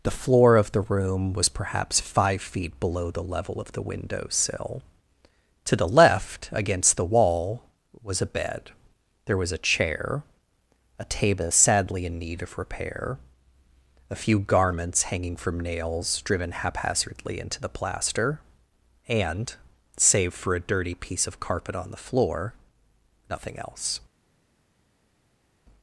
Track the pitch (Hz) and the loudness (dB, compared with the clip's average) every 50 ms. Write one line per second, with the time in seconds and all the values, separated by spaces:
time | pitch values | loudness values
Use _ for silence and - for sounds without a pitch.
0 | _ - - - - 135 127 123 123 120 117 110 101 - - 107 95 - 104 98 | _ -2 -4 -2 2 4 8 8 10 10 8 8 6 4 0 -2 0 2 0 0
1 | 95 95 95 92 95 95 95 95 90 - - - 101 - - 98 98 - - - | 2 0 0 0 0 -2 0 0 0 0 0 -2 -6 -2 -2 -4 -2 0 -2 -2
2 | - - - 117 98 98 98 92 - - - - 80 82 - - 107 90 85 90 | -2 2 2 4 4 4 2 -2 -6 -6 -6 -6 -6 -6 -4 -4 -2 -2 0 -2
3 | 87 85 85 - 82 87 90 85 - - - 107 107 - - - 104 101 95 95 | -4 -4 -4 -6 -6 -4 -4 -4 -4 -4 -8 -8 -8 -8 -8 -8 -6 -6 -6 -8
4 | - - 98 95 - - - - - - - - - - - 135 - - _ _ | -8 -6 -8 -8 -6 -2 -2 0 0 -2 -2 -6 -8 -8 -8 -10 -12 -16 _ _
5 | _ _ _ _ _ _ _ _ _ _ _ _ _ - - - 95 82 110 156 | _ _ _ _ _ _ _ _ _ _ _ _ _ 0 2 2 2 4 8 8
6 | 170 - 92 95 - - - - - - - 110 101 95 98 90 - - - - | 8 8 8 2 -2 -8 -12 -14 -12 -6 -4 -2 0 0 -2 2 2 2 2 2
7 | 90 85 107 117 110 87 85 85 85 95 110 120 - _ _ _ _ _ - - | 0 4 4 6 6 6 4 2 -2 -2 -6 -8 -12 _ _ _ _ _ -20 -16
8 | 113 101 95 - 117 - - 95 - - - - - - - _ _ _ _ _ | -8 -6 -2 -2 -2 -2 -2 -4 -4 -4 -6 -8 -12 -16 -20 _ _ _ _ _
9 | _ _ _ _ _ - 107 95 90 87 92 - - - - - 95 82 76 - | _ _ _ _ _ 0 0 0 2 0 -2 -2 0 -2 2 2 2 0 0 -4
10 | - - - 143 - _ _ _ _ _ _ _ _ _ _ _ _ _ _ - | -4 -4 -4 -4 -4 _ _ _ _ _ _ _ _ _ _ _ _ _ _ -14
11 | 104 - - - - 104 98 90 85 85 - - - 123 110 101 95 92 92 92 | -8 -6 -2 0 2 2 2 2 0 0 4 4 6 6 6 4 4 2 -4 -4
12 | 90 87 85 85 85 82 85 85 87 - - - 82 - - - - - - - | -4 -4 -6 -6 -6 -6 -6 -8 -8 -10 -8 -8 -8 -8 -6 -8 -8 -8 -6 -6
13 | - - 135 147 - - _ _ _ _ _ _ _ _ _ _ _ _ _ - | -6 -6 -6 -8 -12 -20 _ _ _ _ _ _ _ _ _ _ _ _ _ -20
14 | _ _ 98 - - 117 110 101 101 - 107 92 95 92 87 82 85 87 85 - | _ _ -10 -4 2 2 2 2 4 4 4 4 4 4 0 -2 -4 -2 0 -2
15 | - - 101 90 90 87 87 - - 92 85 87 85 87 85 82 82 82 82 85 | -2 0 -4 -4 -4 -6 -6 -4 -4 -4 -4 -2 -4 -4 -4 -4 -4 -4 -4 -4
16 | 87 - - - - - 104 87 87 85 - - - 90 - - - 87 87 - | -4 -4 -4 -4 -2 -2 -2 0 0 -4 -6 -4 -4 -4 -4 -2 -4 -2 -2 -2
17 | - - - - - - 95 87 90 95 - - - 92 - - 92 92 90 - | -4 -4 -8 -10 -8 -8 -8 -8 -6 -8 -8 -8 -8 -10 -6 -6 -6 -6 -4 -4
18 | - - - 104 110 135 151 - - _ _ _ _ _ _ _ _ _ _ _ | -6 -4 -2 0 0 0 -2 -6 -10 _ _ _ _ _ _ _ _ _ _ _
19 | _ - 120 110 95 80 82 95 120 - - - - - _ _ _ _ _ - | _ -2 0 0 0 0 -2 -4 -6 -8 -10 -16 -20 -20 _ _ _ _ _ 2
20 | - - - 104 92 90 - - - 98 90 87 87 - 104 95 87 87 87 - | 4 4 6 4 2 0 -2 -4 -2 -2 -2 -2 0 -2 -2 0 0 -4 -6 -8
21 | - - 92 - - 90 - - - - 95 85 - - - 92 92 95 98 - | -8 -8 -4 -4 -4 -4 -6 -10 -4 -2 -2 -2 -2 -6 -8 -8 -8 -10 -14 -16
22 | - - - 127 113 82 78 78 95 117 - - - _ _ _ _ _ _ _ | -10 -2 2 2 2 2 0 -4 -6 -6 -8 -14 -20 _ _ _ _ _ _ _
23 | _ _ _ _ _ - - - - - - - - - - - - - - - | _ _ _ _ _ -10 -10 -8 -8 -12 -10 -10 -12 -12 -12 -10 -8 -8 -8 -8
24 | - _ _ _ _ _ _ _ _ _ _ _ _ _ _ _ _ _ _ _ | -10 _ _ _ _ _ _ _ _ _ _ _ _ _ _ _ _ _ _ _
25 | _ _ _ _ _ _ _ _ _ _ _ _ _ - _ _ | _ _ _ _ _ _ _ _ _ _ _ _ _ -20 _ _